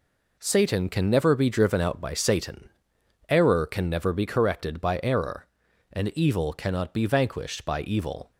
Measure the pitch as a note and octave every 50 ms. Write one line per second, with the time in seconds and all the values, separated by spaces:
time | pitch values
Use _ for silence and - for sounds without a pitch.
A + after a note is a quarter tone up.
0 | _ _ _ _ _ _ _ _ - - - G2 G#2 - A2 F#2+ F2+ - - G#2
1 | F#2 G2+ A#2 C3+ - E3 D3 B2+ C3+ B2+ A2 A2+ G#2+ G2+ - F#2 E2+ F2 - -
2 | - C2+ D#2+ - - - G#2+ E2+ - - - - - - _ _ _ _ _ _
3 | _ _ _ _ _ - C#3+ E3 F3 C3+ F#2 E2+ D#2 - - G2 F2+ F2 E2 E2
4 | - F#2+ F2 F#2+ G#2 - - B2+ A2+ G2+ F2 - - D#2 D2+ E2 - F2 F2+ -
5 | - B2 C3 G#2+ D2+ - - - _ _ _ _ _ _ _ _ _ _ - F#2+
6 | G2+ G#2 - D#3 E3 D3+ A2+ F#2 D#2 D2+ - - - G2 F#2 F2+ F2+ - _ A2
7 | A2+ G2+ C#3 C3+ C3+ - - - - - - - - - D2+ D2 C#2+ - G#2+ G#2+
8 | E2+ C#2+ - - - _ _